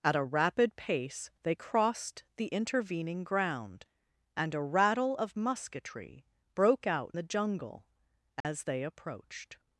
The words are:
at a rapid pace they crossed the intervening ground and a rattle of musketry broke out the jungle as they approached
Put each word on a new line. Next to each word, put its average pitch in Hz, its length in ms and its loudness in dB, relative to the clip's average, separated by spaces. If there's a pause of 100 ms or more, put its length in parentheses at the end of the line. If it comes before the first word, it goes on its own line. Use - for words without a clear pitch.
at 147 120 4
a 143 80 2
rapid 160 520 2
pace - 540 -4 (140)
they 165 100 2
crossed - 680 0 (140)
the 226 100 -4
intervening 185 760 -2
ground 151 640 -2 (500)
and 156 200 -2
a 147 80 -2
rattle 208 520 4
of 214 200 -4
musketry 139 920 -6 (300)
broke 214 320 6
out 160 300 0
the 170 80 -4
jungle 185 640 -4 (500)
as 147 280 -4
they 131 180 -2
approached - 800 -10 (180)